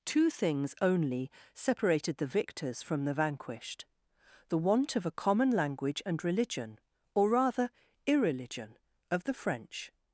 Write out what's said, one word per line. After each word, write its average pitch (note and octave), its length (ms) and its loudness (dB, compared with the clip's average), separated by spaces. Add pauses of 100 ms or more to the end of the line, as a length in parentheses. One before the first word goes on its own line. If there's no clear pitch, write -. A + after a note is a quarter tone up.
Two D#4+ 240 4
things C#3+ 520 -2
only C#3+ 500 2 (220)
separated F3 640 0
the C#3+ 100 -2
victors C3+ 540 -4
from C#3+ 240 -2
the C#3+ 80 0
vanquished, C#3+ 720 -4 (640)
the E3+ 80 2
want G#3 380 2
of F3+ 100 -2
a E3 60 -2
common A3+ 400 2
language D3 540 0
and E3+ 180 -2
religion, E3+ 560 -2 (360)
or G3+ 140 4
rather B3 400 2 (360)
irreligion, B2+ 720 0 (340)
of F3+ 120 0
the C4+ 100 -4
French. - 580 -6 (220)